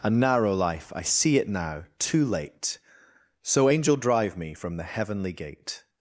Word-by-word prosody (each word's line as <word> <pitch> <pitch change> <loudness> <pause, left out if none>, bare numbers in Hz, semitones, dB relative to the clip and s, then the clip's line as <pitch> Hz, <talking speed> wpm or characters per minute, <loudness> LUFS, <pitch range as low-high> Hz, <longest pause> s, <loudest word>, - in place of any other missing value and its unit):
A 105 - +1
narrow 120 -3 +3
life; 85 -4 -2
I - - -7
see 150 -3 +4
it - - +1
now, 85 -6 -5 0.2
too 155 -2 +2
late; 100 - -4 0.6
So, 135 -1 +4
Angel, 150 +1 +4
drive 115 -7 +1
me 80 -2 -9
from 85 +2 -9
the 80 - -7
heavenly 100 0 -5
gate. 75 -3 -11
105 Hz, 170 wpm, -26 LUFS, 85-130 Hz, 0.6 s, see